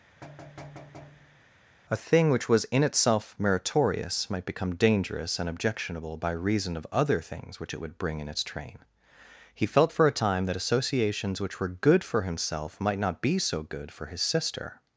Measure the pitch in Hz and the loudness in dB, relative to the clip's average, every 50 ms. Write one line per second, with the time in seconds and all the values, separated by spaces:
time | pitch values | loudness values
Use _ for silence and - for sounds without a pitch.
0 | _ _ _ _ 143 147 - 131 - - - - 143 - - 135 - - - - | _ _ _ _ -20 -18 -18 -18 -20 -18 -18 -16 -16 -16 -16 -18 -20 -18 -20 -20
1 | - - - - - _ _ _ _ _ _ _ _ _ _ _ _ _ 113 - | -20 -20 -20 -20 -20 _ _ _ _ _ _ _ _ _ _ _ _ _ -4 -4
2 | - - 165 165 165 156 135 113 - - 117 110 - - - 131 151 139 - - | 2 4 4 6 6 6 4 2 4 4 4 4 4 2 2 2 2 4 2 2
3 | - 123 113 107 - - - - 101 101 95 90 _ - - 151 139 104 87 - | 4 4 4 2 0 -6 -6 0 2 2 2 2 _ 0 2 2 4 4 2 0
4 | - 85 - - - - 101 92 - - - - 98 92 87 87 113 110 110 101 | -4 -4 -6 -6 -4 -4 -4 -4 -4 -6 -6 -4 -4 -4 2 4 4 4 6 4
5 | 90 - 76 76 82 85 - - 87 85 82 82 - 110 107 - - - 85 80 | 2 -2 -4 -6 -4 -4 -4 -4 -4 -4 -4 -2 -2 -2 -2 -4 -8 -8 -8 -8
6 | 80 80 80 80 82 85 85 82 87 101 110 104 92 92 85 80 76 - - 117 | -6 -8 -8 -4 -4 -4 -4 -2 0 0 0 0 0 -2 -6 -6 -8 -4 -2 0
7 | 151 143 120 82 76 - - - - - - - 85 - - 65 80 78 76 _ | 0 2 0 -2 -2 -8 -12 -10 -10 -14 -12 -12 -10 -10 -8 -8 -8 -10 -8 _
8 | 95 82 78 78 76 73 - - - - - - 73 - 95 - - _ _ _ | -4 -4 -4 -4 -6 -6 -6 -6 -8 -6 -8 -10 -12 -12 -16 -20 -20 _ _ _
9 | _ _ _ - - - - - - _ _ - 110 - - - 160 160 - - | _ _ _ -20 -20 -20 -20 -20 -20 _ _ -4 -4 2 4 4 4 4 4 4
10 | 160 147 - - 117 104 95 92 95 92 87 90 - - 120 120 - - - 127 | 4 4 4 2 2 2 2 2 0 0 -2 -2 0 0 0 0 0 0 0 2
11 | 110 104 104 - - 98 95 92 101 92 - - 95 90 90 90 - 143 170 185 | 2 0 0 -2 -2 -4 -2 -2 -4 -6 -4 -4 -4 -4 -4 2 4 6 6 6
12 | - - - 110 92 92 85 82 - - 82 76 76 78 - _ 98 104 101 98 | 2 0 -2 -2 0 0 -4 -4 -4 -4 -4 -6 -6 -8 -6 _ -2 0 0 2
13 | 104 92 87 _ - 127 180 190 - - - 80 78 - - 71 73 73 - - | 0 -2 -2 _ 0 0 0 0 -2 -2 -4 -4 -4 -6 -8 -10 -10 -12 -12 -12
14 | 78 76 90 - - - - 160 - - - - - - - _ _ _ _ | -12 -10 -6 -6 -4 0 0 -2 -2 -2 -8 -8 -12 -12 -14 _ _ _ _